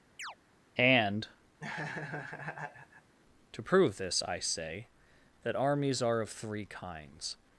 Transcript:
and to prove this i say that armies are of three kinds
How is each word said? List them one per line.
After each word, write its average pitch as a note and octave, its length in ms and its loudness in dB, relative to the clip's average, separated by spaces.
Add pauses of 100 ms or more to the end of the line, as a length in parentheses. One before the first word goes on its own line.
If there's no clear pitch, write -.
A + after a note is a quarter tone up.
(760)
and A2+ 500 6 (2250)
to A2+ 100 -10
prove F3 340 4
this F#2 280 0
i F2+ 140 -2
say E2+ 480 -4 (560)
that A#2 120 0
armies C#3 480 2
are A#2 180 4
of G#2 100 -4
three G#2+ 360 -6
kinds D2+ 720 -10 (240)